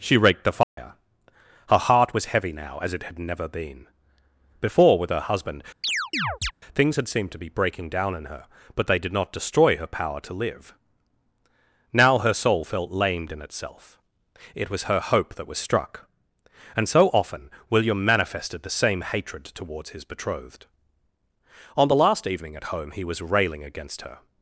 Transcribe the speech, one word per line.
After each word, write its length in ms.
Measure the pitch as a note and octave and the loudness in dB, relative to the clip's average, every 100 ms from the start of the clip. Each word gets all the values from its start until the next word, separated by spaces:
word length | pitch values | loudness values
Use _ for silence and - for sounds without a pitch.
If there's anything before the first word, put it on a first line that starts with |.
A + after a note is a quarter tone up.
She 160 | - B2+ | 4 6
raked 280 | G#2 F2+ | 6 6
the 60 | - | -2
fire. 440 | - - - A#1+ - _ _ _ _ _ _ - | 0 -2 -2 -20 -20 _ _ _ _ _ _ 2
Her 80 | G2 | 2
heart 380 | - A#2+ B2 | 6 4 4
was 140 | - - | 0 0
heavy 260 | A2+ F#2 | -2 -2
now 260 | D2+ D2 C#2+ | -10 -12 -8
as 120 | F2+ | -6
it 100 | F2 | -6
had 160 | - F2 | -10 -10
never 300 | E2+ E2+ D#2+ | -8 -6 -6
been. 360 | E2 D#2 C2+ A#1 _ _ _ _ _ _ _ | -8 -10 -14 -20 _ _ _ _ _ _ _
Before, 360 | A2 - F3 F#2 | 0 6 8 6
with 120 | F2 | 2
her 200 | E2 - | -2 -2
husband, 320 | G2 - C#2+ - - - - A5 - - D5 - _ - | -4 -4 -12 -16 -8 -6 -4 -6 -6 -6 -6 -10 _ -6
things 220 | - C#3+ D3 | 0 2 0
had 120 | B2+ | -2
seemed 220 | A#2+ F#2+ | -4 -4
to 60 | E2 | -8
be 120 | E2 | -10
breaking 400 | - F#2 - E2 | -2 -2 -2 -6
down 240 | F#2 G2 | -4 -2
in 100 | F2 | -4
her, 220 | C#2+ D2 - - - | -10 -14 -16 -20 -8
but 120 | - - | -4 0
they 120 | F#2 | 0
did 140 | F2+ | 0
not 200 | G2 F#2 | -2 -4
destroy 440 | - - - D#3 D#2+ | -6 -2 4 4 4
her 100 | D#2+ | -4
power 320 | - D#2+ D2 | -6 -6 -6
to 200 | - F#2 | -10 -6
live. 300 | A2+ - - _ _ _ _ _ _ _ _ _ _ _ _ | -6 -8 -20 _ _ _ _ _ _ _ _ _ _ _ _
Now 260 | A#2 B2+ C3 | 4 6 6
her 120 | A2+ | 2
soul 320 | G#2 B2 F#2 | 0 0 0
felt 260 | D#2 G2 E2+ | -2 -6 -4
lamed 420 | F#2+ G2 F2 E2 | 0 0 0 -6
in 100 | D#2 | -12
itself. 580 | D2 - B1+ B1 - _ _ _ _ _ - | -14 -12 -14 -14 -20 _ _ _ _ _ -16
It 160 | - G2+ | -8 -6
was 140 | G2 | -6
her 160 | - F#2+ | 0 0
hope 340 | - A2+ F2 | 4 2 2
that 140 | - D2+ | -10 -10
was 100 | - | -10
struck. 500 | - - C#2 - _ _ _ _ _ _ - | -2 -2 -2 -18 _ _ _ _ _ _ -6
And 140 | - A2 | -4 2
so 200 | D#3+ F#3+ | 4 6
often 420 | A2 - C#2+ C2 - _ | 4 0 -10 -16 -20 _
William 340 | A2 A2 G2 | 2 2 2
manifested 600 | G2+ A2+ F2+ F2+ - E2+ | 2 2 2 -4 -10 -10
the 160 | - - | -8 0
same 240 | A#2 F#2+ | 0 0
hatred 420 | E2 A2 - D2+ | -4 -6 -6 -14
towards 460 | - - F2 D2+ - | -16 -14 -10 -10 -12
his 160 | D#2+ - | -16 -14
betrothed. 600 | F2+ - D2+ B1+ - - _ _ _ _ _ _ _ _ - - - | -8 -6 -6 -10 -20 -20 _ _ _ _ _ _ _ _ -20 -6 2
On 120 | C#3+ | 4
the 140 | C#3 | 6
last 240 | F3 G#3+ - | 4 2 -4
evening 300 | F2+ D#2 D2+ | -6 -8 -12
at 160 | - | -8
home 200 | E2+ D2 | -8 -8
he 120 | G2 | -8
was 160 | F2 E2 | -6 -6
railing 420 | E2 G2+ F#2 D2+ | 0 2 2 -4
against 400 | D2 D2+ D2 - | -12 -14 -14 -14
her. 180 | - A#1+ _ _ | -16 -18 _ _